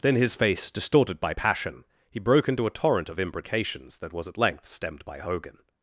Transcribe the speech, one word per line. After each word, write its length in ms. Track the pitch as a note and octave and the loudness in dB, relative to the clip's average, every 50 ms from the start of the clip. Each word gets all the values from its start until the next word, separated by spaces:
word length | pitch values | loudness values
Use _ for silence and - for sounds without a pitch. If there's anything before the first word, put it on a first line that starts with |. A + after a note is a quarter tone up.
Then 140 | - C#3 C3+ | 4 4 4
his 200 | A#2+ B2+ A#2 - | 4 4 2 2
face 360 | - A#2+ G#2 F#2 - - - | 2 2 2 2 0 -4 -8
distorted 480 | - - - - - D3 B2+ G2+ F2+ - | -6 -6 -2 4 6 4 4 4 0 -4
by 140 | - E2 | -4 -4
passion 540 | D2+ - - G#2+ - - - F2 C2+ B1+ _ _ _ _ _ _ | -4 0 2 0 0 0 -4 -8 -10 -12 _ _ _ _ _ _
he 100 | _ A#2 | _ -4
broke 280 | F#2+ A#2 B2+ D3+ D3 - | 2 4 4 6 4 2
into 180 | C3 A#2+ A2+ | -2 0 -2
a 40 | G#2+ | -2
torrent 400 | - - - D#3+ B2+ F#2 D#2+ - | -2 0 0 2 2 2 0 -4
of 80 | E2 F2 | -4 -4
imprecations 800 | F#2 F2 - E2+ D#2+ - - A2+ G#2+ - - - C2 - - - | -4 -4 -4 -8 -6 -4 -4 -4 -2 -4 -8 -12 -14 -18 -16 -14
that 160 | - D#2+ E2+ | -14 -8 -8
was 120 | E2+ E2 | -8 -8
at 120 | F2+ - G#2 | -8 -2 0
length 280 | A#2 G2+ D#2 - - | 0 0 0 -4 -14
stemmed 380 | - - - - E2 D#2 C#2 - | -16 -12 -10 -10 -10 -10 -12 -16
by 140 | - C#2+ C#2 | -14 -14 -10
Hogan. 400 | - F2 F2+ E2+ D#2 - - _ _ _ _ _ | -6 -6 -6 -6 -6 -12 -20 _ _ _ _ _